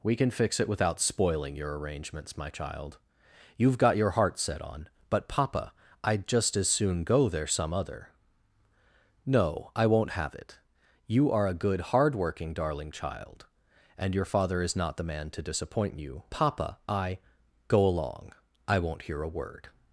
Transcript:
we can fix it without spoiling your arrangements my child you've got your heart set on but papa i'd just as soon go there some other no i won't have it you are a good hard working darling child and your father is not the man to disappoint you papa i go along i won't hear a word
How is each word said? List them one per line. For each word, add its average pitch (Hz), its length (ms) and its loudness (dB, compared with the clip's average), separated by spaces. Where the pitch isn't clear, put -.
we 113 120 2
can 127 160 2
fix - 280 0
it 113 100 2
without 92 300 0
spoiling 76 560 0
your 73 220 -6
arrangements 76 600 -8
my 76 120 -8
child 73 480 -8
you've 127 200 4
got 117 200 6
your 104 140 4
heart 98 280 4
set - 200 -4
on - 300 -10
but 104 160 0
papa - 460 -2
i'd 107 220 0
just - 320 2
as 95 100 2
soon 92 360 2
go 120 260 4
there 78 160 -2
some 80 260 -2
other - 380 -6
no 95 480 2
i 113 100 4
won't 110 320 4
have 76 160 -4
it - 240 -18
you 135 260 4
are 104 160 2
a 87 140 -2
good 95 200 2
hard 135 240 4
working 82 400 -4
darling 78 340 -4
child - 560 -10
and 95 200 -2
your 98 100 2
father 92 380 0
is 87 120 -2
not 82 220 -2
the 87 60 -6
man 78 280 -6
to 73 160 -8
disappoint - 520 -4
you 69 300 -10
papa - 500 -2
i 92 300 -2
go 101 180 6
along 85 460 -2
i 98 140 4
won't 82 220 -4
hear 76 200 -6
a 80 60 -4
word - 400 -10